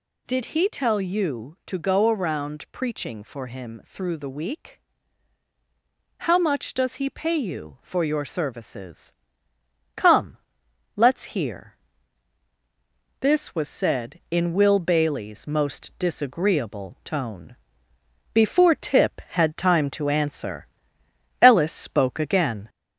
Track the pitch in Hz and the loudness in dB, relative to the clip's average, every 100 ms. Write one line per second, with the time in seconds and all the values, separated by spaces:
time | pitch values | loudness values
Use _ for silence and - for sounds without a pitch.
0 | _ _ - 254 247 311 392 - 254 208 | _ _ -4 -4 -2 -2 -2 0 0 0
1 | 185 202 180 120 123 170 - 180 170 190 | -2 -2 -2 -4 -8 -14 -8 -4 0 2
2 | 220 214 170 156 147 151 - - - - | 2 2 -2 -2 -4 -8 -14 -6 -6 -4
3 | 143 110 101 143 127 131 120 113 _ - | -8 -8 -10 -10 -8 -8 -10 -12 _ -6
4 | 185 160 143 135 170 311 - - _ _ | -4 -4 -6 -6 -6 -8 -12 -20 _ _
5 | _ _ _ _ _ _ _ _ _ _ | _ _ _ _ _ _ _ _ _ _
6 | _ _ - 359 330 285 - - 254 - | _ _ 0 2 2 0 -2 -2 -2 -2
7 | 269 - 320 330 214 120 78 131 _ 180 | -8 -4 -4 -2 -2 -6 -10 -16 _ -2
8 | 160 151 139 - 147 117 - 110 92 - | 0 -2 -4 -4 -4 -6 -12 -12 -12 -14
9 | - _ _ _ _ _ _ _ _ - | -20 _ _ _ _ _ _ _ _ 2
10 | 370 240 90 - _ _ _ _ _ - | 4 4 2 -18 _ _ _ _ _ 4
11 | 233 - - 202 139 95 101 _ _ _ | 4 4 -6 -4 -4 -6 -14 _ _ _
12 | _ _ _ _ _ _ _ _ _ _ | _ _ _ _ _ _ _ _ _ _
13 | _ _ 277 294 - - 147 - 180 135 | _ _ 2 2 0 -4 -4 -2 0 0
14 | 120 - _ 175 175 170 202 202 170 165 | -4 -14 _ 0 0 2 4 4 2 2
15 | 160 139 107 104 - 151 143 - - _ | 2 0 -6 -10 -2 0 0 -4 -12 _
16 | 180 - 139 170 196 165 113 104 95 - | -4 -2 -6 -2 0 0 -2 -8 -10 -12
17 | - 147 123 95 110 123 _ _ _ _ | -6 -4 -4 -8 -14 -20 _ _ _ _
18 | _ _ _ 226 220 - 359 302 - 262 | _ _ _ 2 4 6 6 4 2 4
19 | 123 - - - 160 - 185 170 143 - | 2 -2 -8 0 0 2 2 2 0 -2
20 | 143 147 147 - 101 76 - _ _ _ | -2 0 -2 -4 -6 -8 -12 _ _ _
21 | _ _ _ _ 254 208 151 - - 151 | _ _ _ _ 8 8 2 -2 0 2
22 | 127 - 156 190 147 107 101 _ _ | 2 0 -2 0 0 -4 -10 _ _